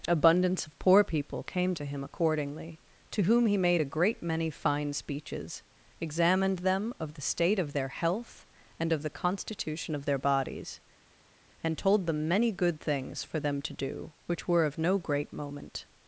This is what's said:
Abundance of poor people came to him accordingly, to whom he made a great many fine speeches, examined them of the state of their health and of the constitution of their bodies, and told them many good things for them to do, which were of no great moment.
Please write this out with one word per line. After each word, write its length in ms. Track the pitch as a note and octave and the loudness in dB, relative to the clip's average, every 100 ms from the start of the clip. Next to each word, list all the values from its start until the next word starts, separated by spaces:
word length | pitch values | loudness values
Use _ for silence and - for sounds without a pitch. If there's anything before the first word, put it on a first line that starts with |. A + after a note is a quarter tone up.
| - | 2
Abundance 580 | E3+ E3 F3 F3+ F3+ | 4 6 6 4 0
of 160 | - _ | -4 _
poor 240 | F#3 F#3+ | 6 6
people 400 | G3+ D#3 - C3 | 6 0 -2 -8
came 320 | - F3+ F3+ | -6 -2 0
to 100 | F3+ | -2
him 200 | C#3+ C#3+ | -4 -4
accordingly, 760 | C#3+ - E3 D#3 C#3+ D3+ D#3+ D#3+ - - _ | -6 0 0 2 -2 -6 -12 -14 -20 -20 _
to 140 | - | 0
whom 220 | F3+ A#3+ A#3 | 4 4 4
he 120 | G3+ | 4
made 240 | F3+ F3 | 4 2
a 60 | C#3+ | 2
great 360 | D#3 F#3+ - | 2 0 0
many 280 | E3+ D#3+ D#3+ | -2 0 -2
fine 420 | - D3 C#3+ D3 | -2 -2 0 -2
speeches, 720 | C#3+ - C#3+ - - E3 - _ _ - - | -4 -6 -6 -4 -8 -8 -12 _ _ -20 -8
examined 580 | E3 D3+ E3+ F#3 F#3+ F#3 | -6 2 2 4 2 0
them 340 | F3+ F#3+ A3 - | 0 0 -4 -6
of 140 | D3+ | -8
the 80 | - | -6
state 380 | - - E3+ G#3 | -8 0 0 2
of 120 | D3 | 0
their 160 | C#3+ C3 | -2 -4
health 560 | - E3 G3+ A#3+ - - - - - | -2 0 0 -6 -18 -20 -20 -20 -4
and 140 | E3 | 0
of 120 | D#3 | 0
the 60 | D3 | -2
constitution 880 | - F3+ F#3+ - G#3 - D#3 - D3+ | -2 -2 -2 -6 -8 -6 -6 -4 -4
of 80 | |
their 140 | C#3+ C#3 | 0 0
bodies, 640 | C#3+ C3+ B2+ C3 E3+ - _ _ _ _ _ _ _ _ | 2 0 0 -6 -10 -14 _ _ _ _ _ _ _ _
and 140 | D#3+ D#3+ | -4 0
told 300 | G3 G3+ E3 | 2 2 2
them 200 | D3+ D#3 | -2 0
many 240 | F#3+ A#3 | 2 2
good 300 | F#3 F3 D#3 | 2 0 0
things 420 | - C#3 C3+ D#3+ | -2 -2 -4 -10
for 160 | - D#3 | -6 -2
them 220 | D3 C#3+ | -2 -2
to 140 | - | -4
do, 360 | - C3+ - D#3 - | -6 -6 -6 -10 -12
which 220 | - E3+ - | -6 -4 2
were 180 | E3+ | 2
of 140 | D#3 D3+ | 2 0
no 180 | D#3+ G3 | 0 0
great 340 | E3+ C#3+ - | 0 -2 -2
moment. 540 | D3 C#3+ C#3+ D3 - - _ | -6 -6 -8 -10 -14 -16 _